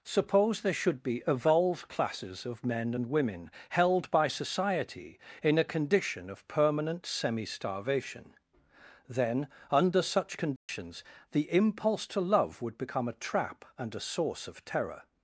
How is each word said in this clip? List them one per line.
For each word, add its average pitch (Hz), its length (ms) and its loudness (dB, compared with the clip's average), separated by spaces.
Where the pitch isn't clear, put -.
Suppose 202 580 2
there 196 120 0
should 151 300 0
be 120 240 -2
evolved 156 600 2
classes - 580 -4
of 123 200 -8
men 117 300 0
and 123 120 -2
women, 113 440 -2
held 180 400 2
by 156 180 4
society 151 880 -4
in 156 160 4
a 160 60 4
condition 147 680 0
of - 180 -12
permanent 151 560 0
semi 113 400 -2
starvation; 113 880 -6
then, 123 400 0
under 175 300 6
such - 380 -2
conditions, 117 640 -6
the 147 200 0
impulse 214 540 2
to - 140 -2
love 170 420 2
would 117 160 -6
become 127 300 -4
a 117 120 -8
trap - 460 -4
and 110 180 -8
a 104 60 -6
source - 480 -4
of - 160 -16
terror. 90 380 -4